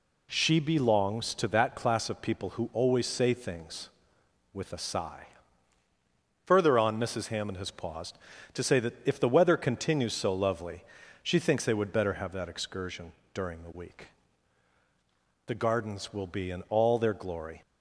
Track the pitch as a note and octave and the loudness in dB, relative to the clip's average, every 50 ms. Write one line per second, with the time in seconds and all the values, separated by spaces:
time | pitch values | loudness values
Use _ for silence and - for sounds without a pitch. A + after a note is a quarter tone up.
0 | _ _ _ _ _ _ - - - - D#3+ E3 C#3+ D3+ E3 D3+ B2+ A#2 G#2+ G#2 | _ _ _ _ _ _ -4 -2 2 4 4 4 4 2 2 4 6 6 6 6
1 | G2 G2 G#2 A#2 A2 - - - - G#2 A2 A2 A#2+ C3 - - - B2+ A#2 A2 | 4 2 0 -4 -6 -6 -4 -4 -2 2 4 4 4 2 0 -2 0 0 0 0
2 | - - G#2+ - - - A2 - - F2+ - - A#2 - - A2 B2+ B2+ B2+ B2 | -2 -4 -8 -6 -2 -4 -4 -2 -4 -8 -4 -4 -6 -4 -2 0 2 2 2 2
3 | A#2 - - - B2+ B2 A#2+ B2 - - F2 E2 D#2+ D#2+ - - - - _ _ | 0 -2 0 2 2 2 2 0 -4 -10 -10 -10 -12 -14 -14 -14 -14 -16 _ _
4 | _ _ _ _ _ _ _ _ _ _ - G2 F#2 - - E2+ - - - F#2+ | _ _ _ _ _ _ _ _ _ _ -10 -8 -8 -8 -8 -10 -8 -6 -4 -4
5 | E2+ D2 C#2+ C2 - - - - _ _ _ _ _ _ _ _ _ _ _ _ | -6 -6 -12 -16 -20 -20 -20 -20 _ _ _ _ _ _ _ _ _ _ _ _
6 | _ _ _ _ _ _ _ _ _ - F3+ F#3+ F3 D3+ B2+ A#2 A2 A2 A2 A2 | _ _ _ _ _ _ _ _ _ 4 4 6 6 6 6 6 4 4 2 0
7 | A#2+ A2+ - A#2 G#2 - A2+ G#2+ G#2 G#2 F#2+ F2+ G2 - - - - E2+ D#2+ D#2+ | -2 -2 -4 -6 -6 -4 -4 -4 -4 -4 -6 -8 -10 -10 -10 -10 -10 -10 -8 -10
8 | F2 - - - - - - - - - _ - B2+ - D3 B2+ A2 A#2 - - | -12 -12 -14 -18 -20 -20 -20 -20 -20 -12 _ -6 2 4 4 4 2 0 -6 -2
9 | - C#3 - - - B2 B2 E3 F3+ F3 E3 - - C#3+ A#2+ - - - D#3+ D3 | -2 -2 0 2 0 4 6 6 6 6 4 4 2 -2 -2 0 0 0 0 0
10 | B2 A2 - - - G#2 F#2+ F#2+ G2 G2 F#2 D#2+ F2 E2+ E2 F2 - - - - | 0 -2 -2 -2 -2 -2 0 2 0 0 0 -2 -8 -10 -10 -12 -16 -20 -20 -20
11 | - - - - _ - - E3+ - - C#3+ B2 - - A2+ G#2 G#2+ G2 - A2+ | -20 -20 -20 -12 _ 0 0 2 4 2 2 2 2 0 0 0 -2 0 0 0
12 | G#2 G2+ F2+ - G2+ F2+ F2 F#2+ F2 E2+ D#2+ - - - - F#2+ F#2 F2+ - - | 2 2 0 -2 -6 -6 -6 -6 -8 -8 -8 -10 -10 -8 -6 -8 -8 -8 -8 -10
13 | F2 D#2+ - _ _ _ _ G2+ F#2+ F2+ E2+ E2 E2 E2+ E2 F2 F2 - - - | -14 -16 -18 _ _ _ _ -6 -6 -6 -6 -10 -14 -14 -12 -12 -14 -14 -16 -20
14 | - - _ _ _ _ _ _ _ _ _ _ _ _ _ _ _ _ _ _ | -20 -20 _ _ _ _ _ _ _ _ _ _ _ _ _ _ _ _ _ _
15 | _ _ _ _ _ _ _ _ _ - B2 G2+ A#2+ A2+ A2+ A#2 G#2+ G#2+ G2+ F#2+ | _ _ _ _ _ _ _ _ _ -8 -6 0 0 2 2 0 -2 -4 -8 -8
16 | - - - G#2 G2 F2 E2+ G2+ F#2 F#2 F2+ F2+ - _ G#2+ A2 A2+ A#2 A#2+ A#2 | -10 -8 -6 -8 -8 -4 -6 -6 -4 -4 -6 -8 -6 _ 2 4 4 4 4 2
17 | A2+ A2 G2+ - - F#2 E2+ E2 D#2+ D#2+ E2 F2+ _ _ _ _ | 2 0 0 -2 -8 -8 -8 -8 -8 -10 -12 -16 _ _ _ _